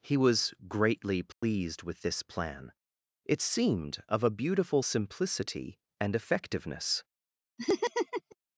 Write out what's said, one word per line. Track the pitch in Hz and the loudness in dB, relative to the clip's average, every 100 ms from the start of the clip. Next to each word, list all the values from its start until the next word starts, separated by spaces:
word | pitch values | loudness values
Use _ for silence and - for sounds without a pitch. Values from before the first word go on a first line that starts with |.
He | - 143 | 2 6
was | 131 113 - - 92 | 6 6 0 -6 -4
greatly | 107 110 117 101 95 | 2 4 4 0 0
pleased | 87 - 117 104 85 - | -2 -2 0 0 -2 -4
with | 85 85 | -8 -4
this | 87 - | -4 -4
plan. | - - 80 71 64 _ _ _ _ _ - | -6 -4 -4 -6 -14 _ _ _ _ _ -2
It | - | 0
seemed | - - 233 101 73 - - | 0 2 2 2 -2 -10 -2
of | 107 | 2
a | 117 | 2
beautiful | 104 143 190 180 143 | 0 0 0 2 0
simplicity | - 117 101 - 190 - - - 64 - _ _ | 2 -2 -2 -4 -4 -2 -4 -6 -8 -14 _ _
and | 104 | -2
effectiveness. | 110 - - - 78 80 65 - - - _ _ _ _ - 233 403 466 480 - 480 _ _ _ | -2 0 -2 -2 -6 -6 -8 -4 -4 -6 _ _ _ _ -8 -2 0 0 -2 -4 -6 _ _ _